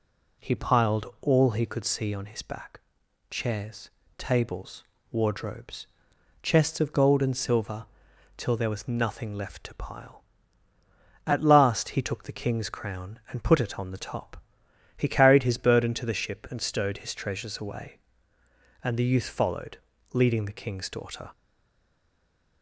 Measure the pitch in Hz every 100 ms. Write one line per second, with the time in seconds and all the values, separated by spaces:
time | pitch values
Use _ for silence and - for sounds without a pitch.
0 | _ _ _ _ - 120 - 123 113 107
1 | - - - 131 131 110 113 120 - -
2 | 107 101 98 - - - - - _ _
3 | _ _ _ - 123 107 104 - - _
4 | _ - - 127 120 92 - - _ _
5 | _ 117 110 104 107 - - - - _
6 | _ _ _ _ - 160 151 - 151 -
7 | 139 143 135 127 - 120 104 107 - _
8 | _ _ _ - - 113 113 104 - 120
9 | 113 - 110 104 98 - - - - 113
10 | 113 - _ _ _ _ _ _ _ _
11 | _ _ - 143 151 147 131 107 - -
12 | - 123 - - 127 113 107 - 101 92
13 | 92 110 - 123 - 160 113 - 92 92
14 | - - - - _ _ _ _ _ -
15 | 143 - 135 139 123 117 123 120 117 117
16 | 113 104 - 98 - 123 - - 101 101
17 | - - 107 95 107 - 104 - - -
18 | _ _ _ _ _ _ _ _ 127 117
19 | 123 127 - - 104 87 - - _ _
20 | _ 123 127 113 104 - 113 95 - -
21 | - - - - _ _ _ _ _ _
22 | _ _ _ _ _ _